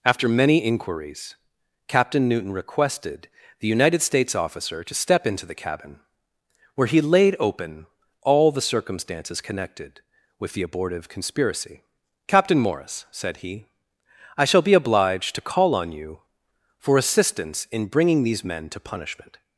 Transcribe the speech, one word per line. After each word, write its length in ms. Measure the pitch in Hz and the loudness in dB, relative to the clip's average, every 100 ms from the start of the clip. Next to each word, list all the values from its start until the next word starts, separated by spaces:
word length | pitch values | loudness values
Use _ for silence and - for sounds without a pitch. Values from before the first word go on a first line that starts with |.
After 240 | 127 123 120 | 2 2 2
many 300 | 120 139 156 | 4 4 4
inquiries, 760 | 113 117 - 82 76 78 - - _ _ _ _ - | 2 -2 -4 -8 -10 -14 -16 -18 _ _ _ _ 0
Captain 400 | 131 123 147 123 | 0 2 0 2
Newton 240 | 117 98 | 0 -2
requested 760 | 95 - - 147 - 82 71 - _ - _ | -8 -6 -2 -2 -2 -10 -14 -20 _ -20 _
the 80 | 107 | -2
United 340 | 110 147 170 | 4 4 2
States 320 | - 139 127 | 0 0 0
officer 500 | 104 82 - - 82 | -2 -4 -6 -10 -10
to 120 | 85 | -8
step 320 | - - 180 113 | -8 0 0 0
into 180 | 98 | -6
the 160 | 85 78 | -10 -12
cabin, 380 | - 76 73 71 _ _ _ _ _ _ _ | -10 -10 -12 -20 _ _ _ _ _ _ _
where 140 | - 117 | -2 2
he 140 | 156 | 2
laid 340 | 151 180 196 - | 4 4 4 2
open 460 | 104 - 85 78 85 _ _ _ | -2 -2 -12 -12 -20 _ _ _
all 280 | - 143 156 | 2 4 4
the 120 | 139 | 2
circumstances 760 | - 117 - 95 - 82 - 87 | -2 -4 -4 -10 -8 -10 -8 -10
connected 600 | - 98 92 - 71 - _ _ _ _ | -8 -8 -8 -12 -16 -18 _ _ _ _
with 140 | 92 | -8
the 100 | 101 | -6
abortive 480 | 87 90 92 87 - | -6 -4 -4 -6 -10
conspiracy. 720 | - - - 123 - - - _ _ _ _ - | -10 -8 -2 -2 -2 -12 -18 _ _ _ _ 2
"Captain 320 | 196 190 160 | 2 4 2
Morris," 460 | 107 73 69 - - | 2 -2 -10 -16 -14
said 280 | - 95 82 | -8 -8 -8
he, 260 | 90 98 - _ _ _ _ _ - - | -10 -12 -16 _ _ _ _ _ -12 -2
"I 80 | |
shall 160 | 139 185 | 4 4
be 120 | 165 | 6
obliged 640 | 190 127 107 95 92 - | 4 6 4 4 0 -4
to 160 | - - | -8 -4
call 240 | - 185 | 2 2
on 160 | 107 85 | 2 -2
you 300 | 76 78 78 _ _ _ _ _ _ | -8 -12 -16 _ _ _ _ _ _
for 180 | - 139 | 2 4
assistance 680 | - - 190 - 80 76 - | 4 2 0 -2 -8 -8 -8
in 180 | 113 104 | -6 0
bringing 360 | 147 170 156 | 2 4 4
these 220 | 117 110 | 2 -2
men 240 | 90 82 78 | -4 -8 -8
to 100 | - | -14
punishment." 600 | - 101 76 - - - _ | -10 -10 -10 -14 -18 -20 _